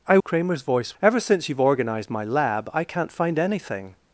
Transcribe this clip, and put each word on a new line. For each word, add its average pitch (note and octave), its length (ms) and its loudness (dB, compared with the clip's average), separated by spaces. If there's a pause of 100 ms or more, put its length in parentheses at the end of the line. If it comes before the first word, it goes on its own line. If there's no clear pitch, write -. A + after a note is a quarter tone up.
"I," G3 160 6
Kramer's E3+ 380 -2
voice. B2 380 -2
"Ever A3 200 4
since F#3+ 280 0
you've C3+ 120 -4
organized A#2 500 2
my G#2+ 140 -4
lab A2+ 480 -2
I D#3+ 120 -2
can't - 260 -4
find E3+ 280 -2
anything." A2+ 560 -4 (180)